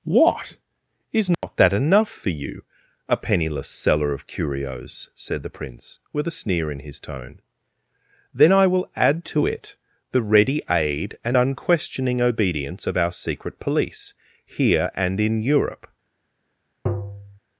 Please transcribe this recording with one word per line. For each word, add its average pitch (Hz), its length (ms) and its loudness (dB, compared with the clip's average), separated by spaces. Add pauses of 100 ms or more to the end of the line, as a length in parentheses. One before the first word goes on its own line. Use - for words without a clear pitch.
"What! 233 540 2 (540)
Is 214 180 0
not - 280 -2
that 92 160 6
enough 165 360 2
for - 220 -4
you, 71 320 -8 (440)
a 127 80 2
penniless 78 540 0
seller 76 440 0
of 69 120 -8
curios?" 67 880 -6
said - 320 -6
the - 60 -8
Prince, - 500 -12 (140)
with 147 120 -2
a 165 120 -4
sneer 82 340 -2
in 71 80 -6
his 71 220 -12
tone. 65 400 -10 (920)
"Then 156 200 6
I 190 120 6
will 185 300 0
add 143 300 2
to - 200 0
it - 300 -4 (380)
the 127 80 2
ready 107 480 4
aid 80 560 -2
and 123 120 2
unquestioning 127 840 0
obedience 92 640 0
of 90 100 -2
our 87 160 2
secret - 460 -6
police, - 560 -4 (320)
here 90 480 2
and 95 260 -2
in 110 220 0
Europe. 127 500 -2 (1700)